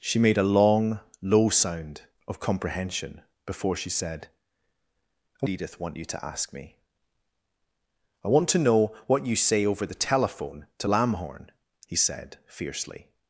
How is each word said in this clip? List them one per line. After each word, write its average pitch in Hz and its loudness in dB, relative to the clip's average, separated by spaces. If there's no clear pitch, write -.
She - -2
made 110 4
a 98 2
long, 107 4
low 107 6
sound 82 -2
of - -8
comprehension 92 -4
before 95 -2
she 85 -8
said, 80 -6
"And - -2
Edith 90 -8
want 82 -8
you 80 -10
to - -10
ask - -8
me?" - -16
"I 101 -4
want 156 4
to 185 2
know 113 4
what 135 2
you 117 -2
say 104 2
over 101 0
the - -8
telephone 76 -2
to - -2
Lamhorn," 98 -2
he 82 -10
said, 71 -4
fiercely. - -10